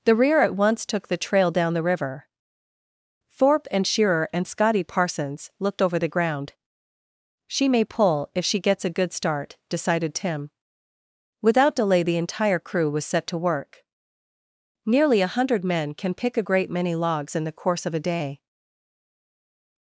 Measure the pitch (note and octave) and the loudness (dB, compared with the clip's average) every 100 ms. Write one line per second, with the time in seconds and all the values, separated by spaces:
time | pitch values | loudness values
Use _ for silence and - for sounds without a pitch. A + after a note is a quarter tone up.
0 | - A3 C4+ D#4 A3 F#3 G#3 A3+ - G3+ | 2 4 4 4 2 2 0 0 -4 -6
1 | - F3 - G3 F3+ E3+ E3+ E3+ E3+ F3+ | -4 -6 0 2 2 2 0 0 0 -2
2 | C3+ C3+ _ _ _ _ _ _ _ _ | -4 -8 _ _ _ _ _ _ _ _
3 | _ _ _ - C4+ D4+ - G3 F#3+ - | _ _ _ 0 2 2 0 -2 0 2
4 | G#3 E3 D#3+ F3 F3+ - G#3+ G#3+ E3+ - | 2 2 0 -4 -4 0 2 2 0 -2
5 | F3+ - C#3+ C#3+ - _ G3 - F#3 E3+ | -2 -2 -6 -8 -12 _ -4 0 0 2
6 | E3 F3 E3+ C#3+ C#3+ _ _ _ _ _ | -2 0 -2 -4 -8 _ _ _ _ _
7 | _ _ _ _ _ - C#4 B3 A3 - | _ _ _ _ _ 0 2 2 0 2
8 | G3+ D3 - - - G3 G3+ G3 F#3 E3+ | 2 2 -2 -4 -2 0 0 0 -2 -2
9 | F3+ - F3 D3 C#3+ - _ E3 - E3+ | -2 -2 -4 -4 -6 -16 _ -4 0 0
10 | D#3+ - F#3 D3+ C#3+ _ _ _ _ _ | -2 -4 -6 -6 -8 _ _ _ _ _
11 | _ _ _ _ G#3+ A3+ C#4+ B3+ G3+ F#3 | _ _ _ _ 2 4 4 2 2 2
12 | E3+ E3+ E3+ - G#3+ F3 - F#3 D#3 D3+ | 2 0 -2 -2 0 0 -2 0 0 0
13 | - F3 - E3+ F3 D3 - - _ _ | -2 -2 -2 -4 -2 -2 -6 -20 _ _
14 | _ _ _ _ _ _ _ _ A3 B3+ | _ _ _ _ _ _ _ _ 0 2
15 | D4+ A3 F#3 A#3+ B3+ A3+ F3+ E3+ D3 D3 | 4 2 2 -2 0 0 0 -2 -4 -4
16 | F#3 F3+ B3 A#3+ G3 F#3+ F#3 F3 F3+ E3 | -6 -4 -2 -4 0 -2 0 -4 -2 -2
17 | E3+ D#3 D#3 E3+ D#3 - F#3 F3 E3+ D#3+ | -2 -2 -4 -6 -6 -4 -4 -2 -4 -4
18 | F3 E3+ C#3+ C#3 _ _ _ _ _ _ | -4 -4 -6 -10 _ _ _ _ _ _
19 | _ _ _ _ _ _ _ _ | _ _ _ _ _ _ _ _